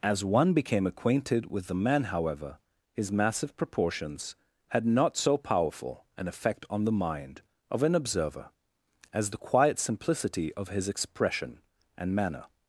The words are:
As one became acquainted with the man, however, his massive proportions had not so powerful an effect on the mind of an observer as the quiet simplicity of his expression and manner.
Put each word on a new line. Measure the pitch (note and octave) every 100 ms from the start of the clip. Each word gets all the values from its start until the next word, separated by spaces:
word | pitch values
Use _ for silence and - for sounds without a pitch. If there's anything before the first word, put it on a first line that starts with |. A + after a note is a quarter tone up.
As | G#2 G2+
one | G2 A2 F3
became | D#3 C3+ G#2+ F#2+
acquainted | - A#2 C3+ C3 A#2 -
with | G2+ F2+
the |
man, | F2+ A2+ C#3+
however, | A#2 F2 D#2+ D2 D2 C#2+ _ _ _
his | - G2
massive | G#2 G#2+ - C#3+
proportions | - E3 - E2+ - D2+ D2 - - _ _ _
had | A#2+
not | A2+ A#2 D#3
so | - C#3+ C#3+
powerful | - F#2+ D#2+ - B1+ B1+ _ -
an | F2+
effect | - A2+ - -
on | G#2
the | G#2+
mind | G#2+ F2 D2+ C2+ C2+ _ _ _
of | A2+
an | D3+
observer | F3 B2 G2 D#2 - - _ _ _ _ _ -
as | G#2 G2+
the | G2+
quiet | - B2+ D3 A#2+
simplicity | - G#2+ - D#3+ G#2 - D#2
of | - G2
his | G2 F#2+
expression | - - - G2+ - B1+ A#1 _ _ _ -
and | F2+ G2
manner. | F#2+ C2+ - _